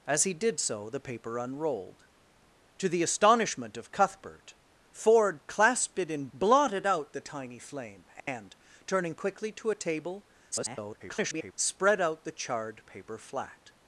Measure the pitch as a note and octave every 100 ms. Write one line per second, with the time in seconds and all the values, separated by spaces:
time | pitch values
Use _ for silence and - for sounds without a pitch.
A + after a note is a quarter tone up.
0 | - D3+ G3 D#3+ A3+ - - A2 G#2+ C3+
1 | - A#2 A#2 A#2+ B2 C3+ D#3 A2+ F#2+ G2+
2 | _ _ _ _ _ _ _ - F#3+ F3
3 | D#3+ - G#3 A#3 G3+ - A#2 A#2 - -
4 | F#3+ - - D#2+ - - _ _ _ -
5 | G#3+ A3+ G#3 D#3 - - A3 B3+ - -
6 | E3 D3+ C3+ B2+ F#3+ C4+ C#4+ G3 G3 F3
7 | C#3+ C#3 - D3 B2+ A#2+ - C#3+ A2+ G2
8 | - - - A#2+ G2 - - - - F#3+
9 | E3+ D3+ G3 G3 A3 G#3+ A3+ G#3 F3 D#3
10 | D#3+ G3 _ _ _ - - A#2+ G#2 A2
11 | F#2+ - F#3+ D#3+ - - - - F#3+ G#3
12 | E3 D#3+ D#3+ - - A#2 A2 G#2+ - G#2
13 | F#2 A2 - C3+ A2 - - _